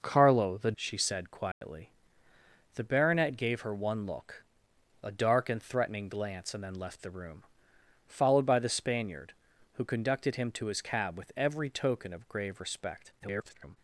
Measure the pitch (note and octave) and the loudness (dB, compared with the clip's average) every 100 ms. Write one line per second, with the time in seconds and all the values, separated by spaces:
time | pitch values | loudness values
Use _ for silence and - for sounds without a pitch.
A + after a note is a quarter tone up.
0 | - C#3+ C#3 B2 G2 G2 A2+ G#2 - G2+ | 4 8 8 8 4 0 -2 -2 -6 -2
1 | - F#2+ E2+ - G2 - - D#2 - _ | -2 -2 -8 -6 -6 -6 -12 -14 -16 _
2 | _ _ _ - _ _ _ - A2+ C3+ | _ _ _ -20 _ _ _ -10 0 2
3 | D#3 E3+ D3+ B2+ A#2 A#2 A2+ G2+ G#2 A2 | 4 4 2 0 -2 -2 -4 -2 -2 -2
4 | G2+ C2+ - - _ _ _ _ _ _ | -4 -6 -10 -20 _ _ _ _ _ _
5 | G#2 G2+ A2+ B2 B2 A2+ - B2 A#2 G#2 | -12 0 4 4 2 -6 -2 -2 0 -2
6 | G2+ G#2 G#2 F#2 - G#2+ F#2+ F#2 F#2 - | -6 -4 -4 -6 -8 -8 -8 -8 -8 -10
7 | G2 F#2 F2 D2+ - _ _ _ _ _ | -12 -10 -12 -14 -20 _ _ _ _ _
8 | _ - C3+ C#3 C3+ B2 A#2+ - - A#2+ | _ 2 6 6 6 4 2 -2 0 -2
9 | G#2+ D2 - - _ _ _ - B2 A#2 | -2 -8 -14 -20 _ _ _ -8 -4 0
10 | A2+ C3+ C#3 B2+ A#2+ - A2 G2 - A#2 | 0 0 -2 -2 -4 -4 -4 -4 -4 -2
11 | G2 E2+ - - C#3+ D3+ D3 - C3+ A#2+ | -2 -6 -10 -2 -2 0 -4 0 0 0
12 | F#2+ F2 - G#2 G2+ F#2+ F#2 - F2+ E2 | -4 -12 -6 -4 -4 -6 -10 -6 -8 -8
13 | - _ G2+ G2+ - - C#3+ - | -16 _ -6 -6 -6 -20 -20 -18